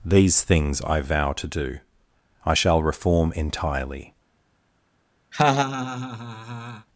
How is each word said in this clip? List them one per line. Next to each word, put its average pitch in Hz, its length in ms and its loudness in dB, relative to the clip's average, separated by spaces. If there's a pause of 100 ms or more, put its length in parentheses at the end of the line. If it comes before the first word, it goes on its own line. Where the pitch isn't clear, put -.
These 98 400 6
things 73 380 2
I 78 200 0
vow 71 320 0
to - 140 -8
do. 69 320 -6 (640)
I 82 100 2
shall 82 300 4
reform 80 500 2
entirely." 69 840 -6 (2750)